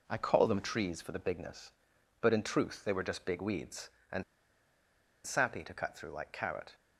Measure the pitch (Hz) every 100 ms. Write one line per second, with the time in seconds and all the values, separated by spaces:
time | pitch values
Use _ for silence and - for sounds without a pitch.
0 | - 110 - - 110 101 - 117 92 82
1 | - 87 95 87 78 - - _ _ _
2 | _ _ 117 110 - 156 110 - - 95
3 | 92 90 - 87 98 95 62 - - _
4 | _ 95 - _ _ _ _ _ _ _
5 | _ _ - - 123 101 78 90 - -
6 | 80 76 71 - 98 50 - - _